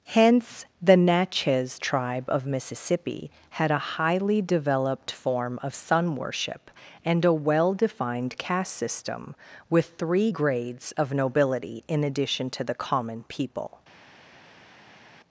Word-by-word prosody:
Hence 230 +1 +5 0.2
the 185 +1 +9
Natchez 175 -8 +2
tribe 125 -2 -2
of 135 -2 -1
Mississippi 140 +6 -4 0.2
had 160 -1 0
a 145 -1 -1
highly 190 +6 +2
developed 140 -7 0
form 125 -1 -3
of 140 -1 -5
sun 165 -1 +1
worship 130 - -5 0.4
and 170 +1 +2
a 175 -1 +6
well 155 +4 +3
defined 125 - -2
caste 185 +1 -2
system - - -6 0.3
with 165 0 +3
three 185 +6 +2
grades 130 - -2
of 150 -3 -1
nobility 130 -4 0
in 155 -2 0
addition 135 -2 -1
to 135 - -5
the 120 - -4
common 115 -3 -3
people. 135 -3 -7
145 Hz, 120 wpm, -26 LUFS, 130-175 Hz, 0.4 s, the